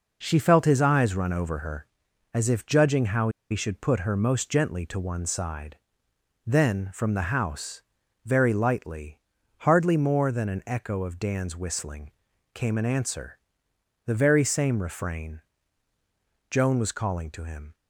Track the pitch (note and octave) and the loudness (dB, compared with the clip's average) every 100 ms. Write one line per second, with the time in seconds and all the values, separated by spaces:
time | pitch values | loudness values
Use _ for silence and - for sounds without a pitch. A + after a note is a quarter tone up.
0 | _ _ - D#3+ - E3 D3+ C3 C#3+ C#3+ | _ _ 0 2 6 6 6 4 6 4
1 | A#2 F#2 F2+ F2 E2 D2+ D#2 D2+ - _ | 4 2 0 0 -2 -4 -6 -10 -12 _
2 | _ _ _ A#2 A2+ A2+ - D3+ D3+ C#3 | _ _ _ -2 0 -2 2 4 4 4
3 | A2+ A2+ A2+ - _ G#2+ A2 F#2 - A2+ | 2 0 0 -2 _ -4 -2 -2 0 0
4 | F#2 G2+ A#2 C3 - D3 D3+ F2+ E2+ G2 | 0 0 2 0 0 0 0 -4 -6 -6
5 | F2+ F2 F2 - E2+ D2+ D2+ - _ _ | -4 -4 -4 -4 -6 -8 -12 -18 _ _
6 | _ _ _ _ - C#3+ C#3 G2 F#2+ - | _ _ _ _ 0 2 2 0 -4 -4
7 | A2 G2+ E2+ C3 F#2 D#2 - - _ _ | -2 0 -2 -2 -4 -6 -12 -14 _ _
8 | _ _ A2 C3 B2+ G#2 A#2 B2 - D#2 | _ _ 0 2 4 4 0 0 -6 -12
9 | D2+ - _ _ _ _ - E3+ E3+ E3 | -14 -18 _ _ _ _ 2 4 4 2
10 | C#3+ C#3+ C#3 A#2+ G#2+ F#2+ - A#2+ - G2+ | 2 2 0 -2 -2 -4 -4 -8 -4 -4
11 | F#2 F2+ G#2 G2 F#2 E2+ F2+ - D2+ D2 | -4 -4 -4 -2 -6 -6 -6 -6 -8 -14
12 | D2 _ _ _ _ - A#2 A2 A2+ C3 | -16 _ _ _ _ -6 -2 0 0 -2
13 | A#2+ - C2 - _ _ _ _ _ _ | -4 -6 -12 -18 _ _ _ _ _ _
14 | - A2+ C#3+ D3+ C#3 - C#3 A2+ F2 - | -4 2 4 4 2 0 0 0 -2 -6
15 | F2+ E2 D#2+ D#2 _ _ _ _ _ _ | -6 -6 -10 -14 _ _ _ _ _ _
16 | _ _ _ _ _ C3 C3 B2+ A2 - | _ _ _ _ _ 2 2 2 0 -2
17 | G#2+ F2 D#2+ - D#2+ D#2 D2+ _ | -4 -2 -6 -10 -10 -10 -14 _